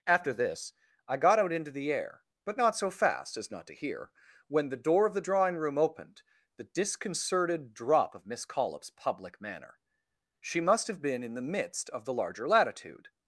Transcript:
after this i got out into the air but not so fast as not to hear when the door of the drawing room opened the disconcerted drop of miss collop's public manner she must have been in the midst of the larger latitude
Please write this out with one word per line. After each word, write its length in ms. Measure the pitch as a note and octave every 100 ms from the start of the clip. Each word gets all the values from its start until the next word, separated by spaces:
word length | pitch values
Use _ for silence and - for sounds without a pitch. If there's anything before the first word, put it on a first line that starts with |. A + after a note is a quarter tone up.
| -
after 260 | F3 D3+
this 400 | A2+ A#2 E2 - _ _ _ -
i 100 | C3+
got 220 | E3 A3
out 140 | F#3
into 180 | E3 D3+
the 200 | C#3 C#3+
air 300 | C#3 D#2 - _ _
but 120 | - G#3
not 180 | A#3
so 140 | G#3+ G3
fast 480 | - F#3 C2+ - -
as 140 | G#2
not 160 | F2 -
to 80 |
hear 360 | D2 C#3+ E2 - _ _ _ _
when 220 | D3+ C#3+
the 80 | B2+
door 300 | D3+ F3 G#3+
of 80 |
the 60 | F#3+
drawing 360 | F#3 F#3+ F#3 E3+
room 200 | D3+ C#3+
opened 460 | D#3 - - - _ _ _ -
the 120 | A2
disconcerted 1040 | - G3+ - G#3 E3 - F#3 F3 E3+ B2+
drop 400 | G#2+ A#2 D3+ F#2+
of 120 | F#2+ F#2+
miss 180 | A#2
collop's 460 | - - A2 D2 -
public 500 | _ C#3 F#2 F#2 -
manner 380 | G#2 F2 B1+ _ _ _ _ _ _ _
she 220 | - E3+
must 260 | E3+ A3 -
have 140 | F#3+
been 240 | C#3+ B2+
in 100 | A#2+
the 80 | A#2+
midst 460 | C3 F#3+ - - -
of 160 | B2
the 80 | A2
larger 340 | B2 F2 F#2+ C3+
latitude 600 | A3 D3 - D#2+ - - _